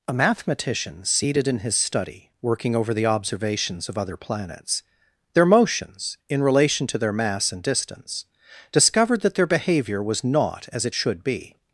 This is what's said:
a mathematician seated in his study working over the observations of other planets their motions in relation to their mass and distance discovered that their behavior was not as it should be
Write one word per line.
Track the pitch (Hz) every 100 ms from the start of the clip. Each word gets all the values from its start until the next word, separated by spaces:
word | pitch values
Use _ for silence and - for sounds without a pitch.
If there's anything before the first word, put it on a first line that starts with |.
| -
a |
mathematician | 127 160 233 - 143 - 110 - 80
seated | 92 - 143 143 135
in | 123
his | 113 104
study | - 117 95 - _ _
working | 120 117 120
over | 117 110
the | 110
observations | 110 110 98 98 107 104 - 87 -
of | 98
other | 95 85
planets | - 107 90 78 - - _ _ _ _ _
their | 170
motions | 175 220 233 - - - - - _
in | 139
relation | 139 135 147 - 131
to | 113
their | 110
mass | 104 113 98 -
and | 92
distance | 92 127 - - - - - _ _ - -
discovered | 151 - 214 226 233
that | 202
their | -
behavior | 175 165 - 165 110 101
was | 104 110
not | 127 147 101 85 -
as | 120
it | 120
should | - 127 87
be | 135 104 - _ _